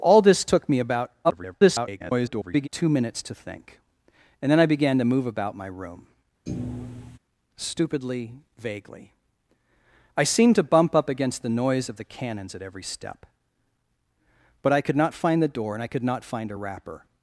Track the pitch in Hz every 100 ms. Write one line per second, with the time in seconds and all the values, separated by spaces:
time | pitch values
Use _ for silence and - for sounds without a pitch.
0 | 170 220 202 180 - 175 - 131 120 120
1 | 123 _ 165 - 92 90 190 120 123 98
2 | - 123 120 110 92 147 135 - 170 143
3 | 117 - - 120 - 92 - - _ _
4 | _ _ _ _ 139 156 165 147 143 131
5 | 120 131 123 107 101 101 95 92 90 87
6 | 113 _ _ _ - - - - - -
7 | - - _ _ _ - - - 160 147
8 | 127 123 113 127 _ - 113 104 - -
9 | - _ _ _ _ _ _ _ _ _
10 | _ - 151 - 240 214 156 160 165 160
11 | 147 131 131 - 120 117 131 131 123 107
12 | 110 - 127 107 95 95 95 92 - -
13 | 101 - - _ _ _ _ _ _ _
14 | _ _ _ _ _ _ 135 143 - 139
15 | 156 - 170 165 156 127 107 107 117 135
16 | 123 123 - 117 110 101 101 95 - 78
17 | _ _